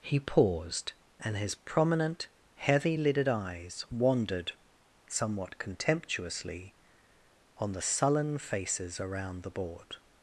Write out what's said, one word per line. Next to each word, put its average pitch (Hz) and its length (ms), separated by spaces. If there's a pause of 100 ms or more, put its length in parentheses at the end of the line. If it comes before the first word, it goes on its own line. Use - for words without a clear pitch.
He 143 160
paused, 87 720 (260)
and 107 180
his 101 160
prominent, 160 720 (280)
heavy 143 420
lidded 143 320
eyes 92 640
wandered 117 640 (560)
somewhat 104 500
contemptuously 92 1120 (840)
on 101 160
the 90 100
sullen 147 560
faces 92 600
around 95 420
the 95 80
board. 85 460 (260)